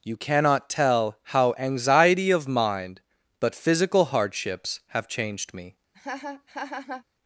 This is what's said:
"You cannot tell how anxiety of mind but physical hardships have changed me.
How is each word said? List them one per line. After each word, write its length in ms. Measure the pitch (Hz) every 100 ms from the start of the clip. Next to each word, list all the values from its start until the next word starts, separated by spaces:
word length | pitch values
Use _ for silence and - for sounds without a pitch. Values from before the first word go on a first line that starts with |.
"You 140 | 110 113
cannot 520 | - 147 151 139 _
tell 480 | - 139 120 110 -
how 300 | - 135 123 120
anxiety 720 | 131 131 123 139 170 185 190
of 160 | 180 135
mind 540 | 127 110 98 92 92 _ _ _ _
but 160 | 117
physical 500 | - 165 165 185 196
hardships 760 | 143 131 101 - 104 92 - - _
have 180 | 120 107
changed 460 | - 107 101 -
me. 240 | 95 90 _ _ _ 277 262 285 277 _ - 269 269 269 254 _ _